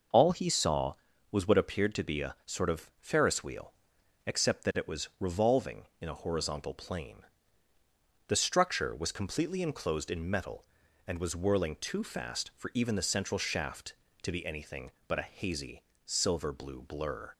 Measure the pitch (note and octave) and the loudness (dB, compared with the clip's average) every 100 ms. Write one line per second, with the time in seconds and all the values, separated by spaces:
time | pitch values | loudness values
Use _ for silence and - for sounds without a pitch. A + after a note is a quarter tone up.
0 | _ A2 E3 F3 F3 - E2+ D2 C2 - | _ 8 8 4 0 2 2 2 0 -6
1 | _ _ _ G#2 F2+ F#2+ - - G#2 G#2 | _ _ _ 0 6 6 6 0 0 0
2 | D#2+ D2 C2+ - - - F2+ D#2+ - _ | -2 -2 -4 -8 -10 -2 0 0 -6 _
3 | - D#3+ A#2+ - D2 A1+ - _ _ _ | 0 2 4 2 -6 -10 -12 _ _ _
4 | _ _ - - - G2+ G2+ F#2 - D#2 | _ _ -6 0 0 2 0 -2 -4 -6
5 | - _ F#2+ F2 A2 B2+ D2 G#1+ - _ | -8 _ -2 4 6 6 2 -12 -16 _
6 | E2 D2 F2 E2 D#2+ D2+ - D2 - F2+ | -8 -6 -2 -2 -2 -4 -6 -10 -8 -8
7 | B1+ G#2 - _ _ _ _ _ _ _ | -8 -16 -20 _ _ _ _ _ _ _
8 | _ _ - - - F3+ F3+ - B1+ B1 | _ _ 0 0 4 4 2 2 -2 -2
9 | E2 - F#2+ - D#3+ F#3+ E3+ - - D#2+ | -4 -2 -2 0 0 0 -2 -2 -2 -2
10 | - F2 E2+ G2 - G#1 _ _ _ _ | -2 -4 0 -2 -2 -12 _ _ _ _
11 | - E2+ F2 E2 F#2+ G2+ E2 D#2 - G3 | -8 -4 -2 0 2 2 2 -2 -4 -4
12 | - - A#1+ - - _ - B2 A#2 G2+ | -4 -6 -6 -6 -8 _ -4 0 0 0
13 | - G2+ G2 G2 - F#2 C#2+ - - - | 0 -2 -2 -2 -2 -2 -2 -6 -14 -16
14 | _ _ - F2 E2 D#2 - C#2 B1+ _ | _ _ -4 -4 -4 -8 -8 -12 -12 _
15 | _ D#2 - - G2 D#2 C2 A#1+ _ _ | _ -2 -2 -6 -4 -4 -6 -14 _ _
16 | - - G2 E2+ D#2 C2+ C2+ B1+ - D2 | -4 0 2 2 -2 -6 -10 -12 -10 -4
17 | D2+ B1 - | -4 -4 -10